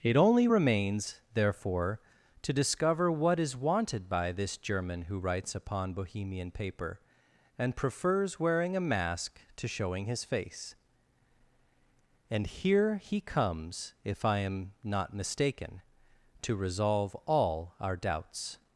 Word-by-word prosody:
It 115 0 +4
only 240 +4 +9
remains, 105 - +3
therefore, 100 -2 +1 0.4
to 150 - 0
discover 160 +5 +3
what 170 +2 +3
is 145 -6 0
wanted 145 - 0
by 90 0 0
this 95 -1 -3
German 90 -4 -3
who 95 +3 -6
writes 95 0 -2
upon 95 -3 -4
Bohemian 95 -1 -6
paper, 95 +1 -7 0.6
and 125 0 0
prefers 185 - +1
wearing 170 +3 +2
a - - +1
mask 85 - -1 0.2
to - - -5
showing 95 +2 -3
his 120 0 -2
face. - - -5 1.5
And 105 -2 -1
here 205 +3 +3
he 205 +1 -3
comes, 85 - -2
if 100 +3 -5
I 105 -2 +4
am 95 -1 -4
not 100 -1 -2
mistaken, 110 -1 -2 0.6
to 120 - 0
resolve 100 +1 0
all 90 - +2
our 95 -2 -2
doubts." - - -4
105 Hz, 130 wpm, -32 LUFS, 95-155 Hz, 1.5 s, only